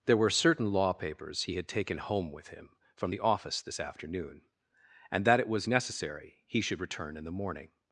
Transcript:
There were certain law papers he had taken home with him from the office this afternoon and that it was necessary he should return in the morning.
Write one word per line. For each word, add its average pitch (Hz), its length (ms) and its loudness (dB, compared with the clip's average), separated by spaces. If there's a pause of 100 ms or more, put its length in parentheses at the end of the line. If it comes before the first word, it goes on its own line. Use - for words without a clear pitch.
There 120 120 8
were 107 120 6
certain 127 420 4
law 95 220 4
papers 76 500 -6
he 87 120 -4
had 87 120 -4
taken 92 320 -2
home 95 320 -2
with 76 180 -14
him 82 200 -16 (260)
from 90 160 -2
the 92 100 -4
office 104 420 0
this - 180 -10
afternoon 80 640 -8 (680)
and 101 140 0
that 117 140 8
it 117 100 -2
was 107 180 0
necessary 80 800 -2
he 113 160 0
should 87 180 -2
return 78 360 -6
in 78 80 -10
the 82 80 -6
morning. 87 380 -6 (220)